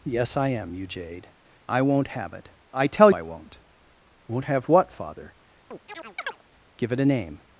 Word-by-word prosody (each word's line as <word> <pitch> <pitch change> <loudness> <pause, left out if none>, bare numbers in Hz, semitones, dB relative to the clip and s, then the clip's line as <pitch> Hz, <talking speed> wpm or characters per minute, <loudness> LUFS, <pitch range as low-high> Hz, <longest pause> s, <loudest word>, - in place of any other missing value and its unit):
'Yes, 120 0 -3
I 135 -1 0
am, 105 -9 -6
you 95 +1 -10
jade! 90 -1 -12 0.4
I 125 +2 0
won't 140 0 +1
have - - -8
it. - - -17 0.2
I 135 +1 +1
tell 210 +8 +8
I 195 - +2
won't!' 80 -1 -16 0.7
'Won't 125 +4 -5
have 135 -2 -2
what, 180 +4 +5
father? - - -14 1.4
Give 125 0 -3
it 130 - -2
a 135 - +2
name.' 110 - -1
125 Hz, 165 wpm, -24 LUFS, 90-140 Hz, 1.4 s, tell